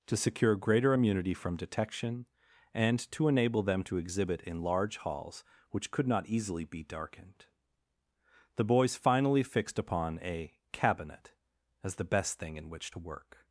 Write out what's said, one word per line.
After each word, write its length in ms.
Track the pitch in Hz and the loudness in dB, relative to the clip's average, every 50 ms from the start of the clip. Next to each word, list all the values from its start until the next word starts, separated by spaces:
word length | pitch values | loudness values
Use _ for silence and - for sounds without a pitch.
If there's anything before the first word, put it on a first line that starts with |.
| _ | _
To 100 | - 117 | -2 -2
secure 380 | 107 - 113 - - 127 113 107 | 0 0 -2 0 4 4 4 4
greater 380 | 98 - 113 107 117 127 135 | 2 2 4 4 4 6 4
immunity 420 | 135 127 123 107 98 92 87 92 87 | 4 6 4 4 4 2 2 0 -2
from 220 | - - 90 87 | -2 -2 -4 -4
detection, 680 | 80 90 - - - 110 - - - - 117 117 123 120 _ _ _ _ _ _ _ _ _ _ | -4 -6 -4 -2 -2 -2 -2 -4 -6 -6 -6 -6 -6 -10 _ _ _ _ _ _ _ _ _ _
and 260 | 113 110 113 120 117 - _ | 0 2 2 2 0 -2 _
to 160 | - - 156 | -2 2 2
enable 340 | 151 139 127 120 120 117 110 | 4 4 4 4 4 2 2
them 220 | 98 98 95 95 92 | 2 2 0 0 -2
to 140 | - 95 | -2 -2
exhibit 440 | 90 82 87 90 98 98 90 87 80 | -4 -2 -2 -2 -2 0 0 -2 -4
in 200 | - 87 85 82 | -4 -8 -6 -4
large 360 | 85 87 90 92 101 107 - | -2 0 0 0 0 -2 -4
halls 460 | - - 85 76 71 - - - - _ _ _ _ _ _ | -8 -6 -6 -6 -6 -10 -12 -16 -18 _ _ _ _ _ _
which 220 | - 101 - - | -6 -6 -6 -4
could 160 | - - 139 | -4 -2 0
not 200 | 127 117 101 92 | 2 0 0 0
easily 360 | - 110 113 107 98 87 85 80 | -2 -2 -2 -2 -2 -4 -6 -6
be 180 | 78 - 80 | -8 -10 -12
darkened, 640 | 76 - 87 80 80 - - - 90 95 - _ - _ _ _ _ _ _ _ _ _ _ _ _ _ _ _ _ _ _ _ _ _ _ | -10 -10 -8 -10 -10 -10 -12 -20 -20 -20 -20 _ -20 _ _ _ _ _ _ _ _ _ _ _ _ _ _ _ _ _ _ _ _ _ _
the 80 | - 110 | 0 4
boys 320 | 104 120 127 127 127 - | 4 6 6 6 4 0
finally 460 | - - 135 127 131 139 139 139 139 | 2 4 4 4 6 4 4 4 2
fixed 360 | 127 - - 117 104 - - | 2 2 0 -2 -2 0 -4
upon 420 | - 107 - 92 85 80 80 80 82 | -6 -4 -2 -2 -2 -2 -2 -4 -6
a 380 | - 90 85 82 80 - _ _ _ _ | -6 -6 -6 -6 -8 -10 _ _ _ _
"cabinet" 640 | - - - 117 95 - 85 76 - - _ - _ _ _ _ _ _ _ _ _ _ | -4 0 2 2 2 0 -6 -14 -14 -18 _ -20 _ _ _ _ _ _ _ _ _ _
as 140 | - 98 - | -8 -8 -6
the 80 | - 92 | -6 -2
best 340 | 82 - 98 95 - - | 0 0 0 0 -2 -6
thing 200 | - 85 80 78 | -8 -10 -10 -10
in 120 | 78 80 80 | -12 -12 -12
which 220 | 82 80 - - | -12 -12 -12 -12
to 100 | - 90 | -12 -12
work. 460 | 82 82 76 - _ _ - - _ _ | -10 -10 -12 -12 _ _ -20 -20 _ _